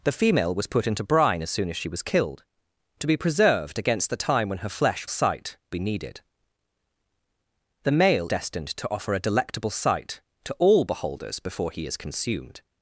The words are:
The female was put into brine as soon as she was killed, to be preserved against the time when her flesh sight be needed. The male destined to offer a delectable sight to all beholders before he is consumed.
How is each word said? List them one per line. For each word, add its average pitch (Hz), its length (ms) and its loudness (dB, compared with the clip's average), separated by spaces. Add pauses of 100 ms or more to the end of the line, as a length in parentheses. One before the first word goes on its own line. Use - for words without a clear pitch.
The 143 80 2
female 123 440 2
was 101 100 -2
put 117 220 0
into 110 160 -2
brine 120 400 2
as 80 80 -6
soon 92 180 -2
as 82 80 -6
she - 120 -6
was 85 120 -8
killed, 87 420 -2 (560)
to - 80 4
be 156 100 8
preserved 147 600 2
against 113 320 0
the 120 80 -4
time 117 320 0
when 98 100 -4
her 110 100 -6
flesh - 400 0
sight - 500 -2 (100)
be 87 120 -4
needed. 92 420 -4 (1600)
The 139 80 2
male 151 360 4
destined 85 420 -4
to - 200 -8
offer 104 240 -4
a 98 60 0
delectable 107 520 -2
sight - 500 -4 (240)
to - 140 -8
all 180 260 6
beholders - 540 -6
before 87 320 -4
he 80 160 -6
is 64 100 -6
consumed. 73 680 -6 (180)